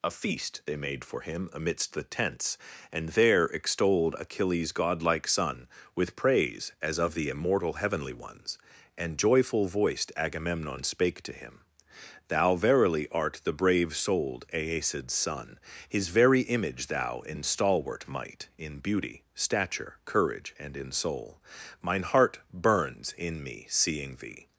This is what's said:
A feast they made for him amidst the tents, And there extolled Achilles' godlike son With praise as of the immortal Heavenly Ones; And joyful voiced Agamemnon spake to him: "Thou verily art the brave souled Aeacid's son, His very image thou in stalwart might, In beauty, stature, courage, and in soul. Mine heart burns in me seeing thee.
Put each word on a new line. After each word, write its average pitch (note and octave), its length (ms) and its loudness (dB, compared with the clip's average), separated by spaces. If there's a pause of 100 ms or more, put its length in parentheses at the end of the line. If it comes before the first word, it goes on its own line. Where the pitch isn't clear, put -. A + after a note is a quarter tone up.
A E2+ 60 0
feast - 560 -4
they D2+ 120 -4
made C#2+ 280 -6
for - 160 -8
him E2+ 320 -6
amidst D#2+ 400 -4
the D2+ 100 -4
tents, - 540 -4 (340)
And D#2+ 180 -4
there F#2 360 6
extolled F2 760 2
Achilles' E2+ 520 -2
godlike E2 560 0
son C2+ 400 -2 (280)
With F2 200 0
praise E2 640 2
as D#2 160 -4
of E2 160 0
the D#2 160 -2
immortal E2+ 440 0
Heavenly D2+ 400 -4
Ones; - 440 -12 (400)
And E2 200 -6
joyful A2+ 500 4
voiced F2+ 500 0
Agamemnon D#2+ 680 -4
spake - 400 0
to - 100 -10
him: - 300 -18 (640)
"Thou F2 280 4
verily F2+ 540 4
art D#2 340 -2
the E2+ 100 0
brave F2 420 4
souled C#2+ 580 0
Aeacid's D#2 600 -4
son, C2 460 -4 (280)
His G2 220 -2
very B2 320 8
image F#2+ 460 -2
thou B1 340 -4
in D2 220 -8
stalwart E2 640 0
might, - 500 -10
In D2+ 220 -10
beauty, F#2 460 -4 (100)
stature, - 720 -4
courage, D2 520 0
and C#2+ 200 -10
in C2+ 140 -8
soul. B1 500 -6 (400)
Mine F#2 220 0
heart C3 360 4 (100)
burns E2+ 680 2
in E2 260 -6
me A#1 240 -12
seeing C#2+ 480 -2
thee. A1+ 320 -16 (100)